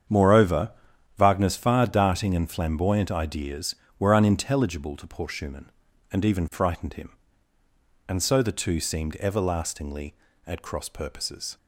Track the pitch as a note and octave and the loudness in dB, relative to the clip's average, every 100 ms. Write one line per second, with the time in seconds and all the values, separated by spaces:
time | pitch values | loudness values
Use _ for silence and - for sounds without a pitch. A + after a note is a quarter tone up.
0 | _ G#2 F#2+ A2 F#2+ D#2 G#2+ - _ _ | _ 4 8 8 6 2 -2 -8 _ _
1 | _ - G2+ G2 F#2+ - B2 B2 A#2 G#2 | _ 4 4 6 0 2 0 2 2 4
2 | G2 F2+ G#2 F2+ E2 - E2 D#2+ F#2 G#2 | 2 2 0 0 -2 -2 -2 0 0 0
3 | F#2+ E2+ D#2+ D2+ C#2 C#2+ - - _ _ | 0 -2 -4 -6 -8 -8 -10 -12 _ _
4 | G2 G#2+ G#2 G2 - C#3 G#2+ D#2+ D2+ D2 | 4 6 6 2 0 0 0 -4 -8 -10
5 | D#2+ - E2 - D2 C#2 - _ _ _ | -14 -10 -8 -8 -10 -12 -18 _ _ _
6 | _ G2 G#2+ F#2+ E2 - F#2 E2+ D#2 - | _ 0 2 0 -2 0 -2 -2 -8 -10
7 | - _ _ _ _ _ _ _ _ _ | -16 _ _ _ _ _ _ _ _ _
8 | - F#2+ - C3+ A2 - - E2 - E2 | -6 -4 0 2 0 -2 -2 -2 -2 -4
9 | D#2 - G2+ G#2 F#2 E2+ E2 - D2 D2 | -6 -4 -4 -2 -2 -2 -6 -8 -10 -8
10 | D2 _ _ _ - E2+ - D2+ - - | -12 _ _ _ -12 -12 -8 -10 -10 -10
11 | D2 - - C#2+ - - | -10 -8 -12 -10 -14 -14